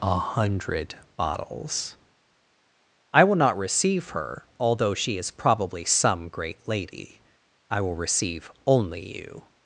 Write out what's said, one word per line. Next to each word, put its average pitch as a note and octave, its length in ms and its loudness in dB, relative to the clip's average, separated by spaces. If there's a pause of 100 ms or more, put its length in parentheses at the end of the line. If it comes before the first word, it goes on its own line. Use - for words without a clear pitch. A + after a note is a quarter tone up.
"A F#2 160 2
hundred F#2 760 -2 (200)
bottles!" - 800 -6 (1160)
"I D3+ 100 10
will G3+ 120 6
not C3 220 4
receive F3 520 0
her, C2+ 360 -8 (140)
although A#2 340 2
she G2+ 240 -2
is F2+ 140 -6
probably F#2+ 540 0
some F2 420 2
great E2 400 -8
lady. - 540 -6 (480)
I G#2 120 0
will F#2 140 -2
receive E2+ 540 -4 (160)
only F#2+ 520 2
you." - 260 -14 (220)